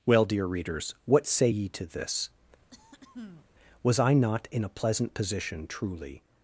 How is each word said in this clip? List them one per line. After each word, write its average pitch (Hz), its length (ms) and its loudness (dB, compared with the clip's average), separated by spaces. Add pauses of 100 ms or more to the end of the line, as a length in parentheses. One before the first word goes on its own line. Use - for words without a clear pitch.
Well, 113 220 6
dear 101 220 -2
readers, 87 480 -6 (100)
what 135 220 4
say - 220 2
ye 104 220 0
to - 160 -10
this? - 440 -8 (1500)
Was 123 160 2
I 127 140 6
not 113 400 2
in 110 140 -2
a 95 40 -8
pleasant 113 440 -2
position 92 520 -6
truly 78 580 -8 (200)